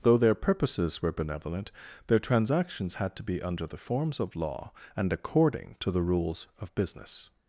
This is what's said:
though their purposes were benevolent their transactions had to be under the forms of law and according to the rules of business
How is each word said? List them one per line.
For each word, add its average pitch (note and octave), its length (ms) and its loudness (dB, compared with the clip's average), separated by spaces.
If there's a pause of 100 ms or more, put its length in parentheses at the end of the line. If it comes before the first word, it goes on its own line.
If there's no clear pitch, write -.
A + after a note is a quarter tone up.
though A#2+ 140 8
their A2+ 180 6
purposes - 680 0
were E2 100 2
benevolent D#2 600 -4 (360)
their A2+ 120 6
transactions A#2 760 0
had G2 240 -4
to G#2+ 60 -12
be F#2 180 -2
under E2+ 240 -4
the - 140 -10
forms C#3+ 420 -4
of F2+ 160 -4
law D#2 360 -6 (240)
and F#2+ 160 0
according - 680 0
to - 120 -2
the F2+ 120 0
rules E2+ 460 -2 (100)
of - 160 -14
business - 540 -6 (200)